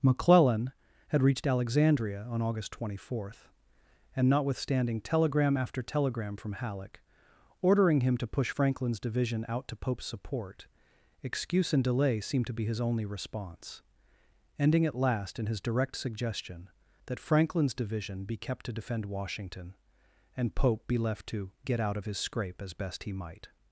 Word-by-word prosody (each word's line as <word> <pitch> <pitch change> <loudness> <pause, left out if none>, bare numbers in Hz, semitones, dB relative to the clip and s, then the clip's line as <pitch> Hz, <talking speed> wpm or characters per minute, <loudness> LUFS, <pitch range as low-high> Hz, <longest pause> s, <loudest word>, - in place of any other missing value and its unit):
McClellan 130 -3 +7 0.4
had 150 - +3
reached 135 +1 +4
Alexandria 125 -5 +3
on 115 -1 -2
August 115 -2 -3
twenty 105 -4 -7
fourth; 110 -5 -7 0.7
and 130 -1 +4
notwithstanding 130 -4 +2
telegram 150 +2 +3
after 130 -1 -2
telegram 115 -7 -2
from 105 -1 -7
Halleck, 100 -3 -8 0.6
ordering 185 -5 +6
him 125 0 +3
to 120 0 -3
push 130 +2 -1
Franklin's 130 -5 0
division 120 -2 -1
out 120 +2 -4
to 115 - -8
Pope's 125 +3 -4
support, - - -8 0.6
excuse 180 -2 0
and 135 - +6
delay 125 -2 +2
seemed 120 +3 -1
to 120 - -5
be 110 -1 -3
his 115 +1 -2
only 120 -2 0
response, 100 -3 -9 0.8
ending 160 +3 +5
at 150 - -1
last 120 -6 0
in 110 - -3
his 110 -3 -2
direct 130 +5 -1
suggestion 110 -7 -5 0.4
that 125 - -5
Franklin's 155 -3 +3
division 105 -4 -5
be 115 +3 -5
kept 130 - -6
to 120 - -4
defend 115 0 -5
Washington, 95 -2 -7 0.6
and 120 -3 -1
Pope 120 -4 +1
be 120 - +1
left 110 -5 -2
to 100 -4 -5
"get 120 -3 0
out 105 -1 -1
of 100 - -7
his 105 -2 -4
scrape" 95 -4 -4
as 95 -2 -8
best 95 0 -7
he 105 - -6
might. 90 -4 -10
120 Hz, 160 wpm, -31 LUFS, 105-130 Hz, 0.8 s, McClellan